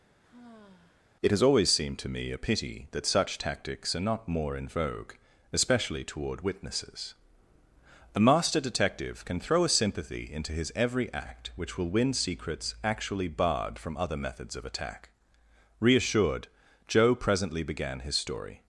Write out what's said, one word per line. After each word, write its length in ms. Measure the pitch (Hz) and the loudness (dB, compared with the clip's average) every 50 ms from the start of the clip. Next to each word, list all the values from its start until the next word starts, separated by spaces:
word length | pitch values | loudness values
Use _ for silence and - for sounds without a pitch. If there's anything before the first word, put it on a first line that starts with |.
| _ _ _ _ _ _ 240 247 240 233 226 220 208 196 190 180 _ _ _ _ _ _ _ _ | _ _ _ _ _ _ -20 -20 -20 -20 -20 -20 -20 -20 -20 -20 _ _ _ _ _ _ _ _
It 100 | - 196 | 2 2
has 120 | 208 - | 4 6
always 260 | 117 135 143 117 90 - | 6 6 6 6 6 4
seemed 300 | - - 76 69 69 - | 2 0 0 -4 -6 -6
to 100 | - 67 | -6 -6
me 220 | 64 64 64 64 | -4 -4 -4 -6
a 80 | 64 - | -6 -6
pity 480 | - - 113 - - - - - - - | -2 -2 -2 -2 -2 -8 -10 -12 -14 -8
that 120 | - - - | -8 -4 -2
such 340 | - - 101 92 - - - | 2 2 2 2 2 -4 -6
tactics 540 | - 80 71 - - 73 67 - - - - | -4 -6 -6 -6 -6 -8 -8 -6 -6 -4 -4
are 60 | 87 | -2
not 280 | 92 110 113 107 - - | -2 -2 -2 -2 -2 -2
more 260 | 85 80 76 71 69 | -2 0 0 -2 -4
in 120 | 67 67 67 | -6 -8 -4
vogue, 440 | - 85 80 69 58 53 58 - - _ _ _ _ _ _ _ | -2 -2 -2 -2 -2 -6 -10 -14 -18 _ _ _ _ _ _ _
especially 520 | - - - - 127 117 - - 80 69 65 | -2 -2 2 2 2 0 2 -4 -6 -6 -8
toward 400 | - - 76 71 67 65 - - | -8 -8 -6 -6 -6 -6 -2 -4
witnesses. 720 | 98 87 - - 64 - - - - - - - - - _ _ _ _ _ _ _ _ _ _ _ _ _ _ - - - - - - | -4 -4 -4 -10 -6 -6 -6 -8 -8 -14 -14 -14 -14 -14 _ _ _ _ _ _ _ _ _ _ _ _ _ _ -20 -20 -20 -20 -6 2
A 40 | 104 | 6
master 420 | 107 123 143 170 165 - - 160 | 8 8 8 6 4 2 0 0
detective 640 | 131 127 - - 104 92 - - 67 62 60 - - | 0 0 0 2 2 2 2 -4 -8 -8 -8 -10 -8
can 160 | - 90 85 | -6 -6 -6
throw 240 | - - 156 175 175 | 0 2 2 2 4
a 40 | - | 4
sympathy 600 | - - 110 101 - - 80 - 62 60 58 58 | 4 2 2 2 0 -2 -8 -6 -8 -8 -8 -8
into 220 | - 78 78 - 78 | -8 -6 -6 -4 -2
his 180 | 82 80 73 - | -4 -4 -4 0
every 360 | 101 120 123 123 127 120 - - | 0 0 0 0 -2 -4 -2 -6
act 380 | 71 69 - - - - - - | -8 -8 -10 -16 -14 -16 -14 -8
which 220 | - 87 - - | -8 -8 -6 -4
will 120 | - 90 85 | -4 -4 2
win 240 | 90 113 123 135 127 | 4 4 4 4 2
secrets 640 | - - 92 85 - - 85 78 - - - - - - | 0 -2 -2 -4 -4 -4 -6 -6 -6 -6 -10 -8 -4 -2
actually 460 | 110 107 - - - 104 98 92 87 | -2 -2 -2 -4 -4 -2 -2 -2 -4
barred 500 | 76 - 90 85 76 62 52 52 55 | 0 2 2 2 2 0 -2 -4 -8
from 200 | - - 87 78 | -8 -8 -8 -4
other 200 | 71 90 78 78 | -4 -4 -2 -2
methods 400 | 71 69 65 64 - 64 57 - | -4 -4 -6 -6 -8 -12 -10 -10
of 80 | 67 58 | -10 -10
attack. 440 | 64 - - 73 58 52 - - _ _ _ _ _ _ _ _ _ _ _ _ _ _ _ | -8 -8 -6 -8 -8 -8 -12 -18 _ _ _ _ _ _ _ _ _ _ _ _ _ _ _
Reassured, 680 | 107 120 131 120 - - - 110 95 78 65 62 - - _ _ _ _ _ _ _ | 6 6 6 6 4 4 4 4 4 4 2 -2 -6 -12 _ _ _ _ _ _ _
Joe 280 | - - 110 113 120 123 | 2 6 6 8 8 6
presently 480 | - - 113 101 90 98 85 78 82 80 | 4 4 2 2 2 0 -2 -2 -4 -4
began 380 | 73 78 76 76 67 65 65 | -4 -4 -4 -4 -4 -4 -6
his 160 | 65 73 69 | -6 -4 -4
story. 440 | - - - 67 53 50 50 - - _ | -2 -2 -4 -6 -6 -8 -12 -14 -16 _